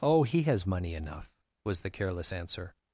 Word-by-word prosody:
"Oh, 155 +3 +7
he 165 +6 +3
has 130 - +3
money 90 -3 -1
enough," 75 -2 -9 0.3
was 100 -5 -2
the 95 - -4
careless 95 -2 -1
answer. 90 0 -5
95 Hz, 185 wpm, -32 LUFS, 85-115 Hz, 0.3 s, Oh